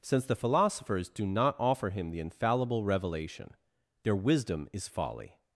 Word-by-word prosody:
Since 135 -2 +1
the 120 - +1
philosophers 120 - +2
do 105 +3 -4
not 115 +9 +3
offer 125 -5 +2
him 95 -4 -5
the 85 0 -7
infallible 115 +7 0
revelation, 90 -6 -3 0.5
their 110 -2 +3
wisdom 100 - +1
is - - -6
folly. - - -7
110 Hz, 150 wpm, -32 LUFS, 90-125 Hz, 0.5 s, not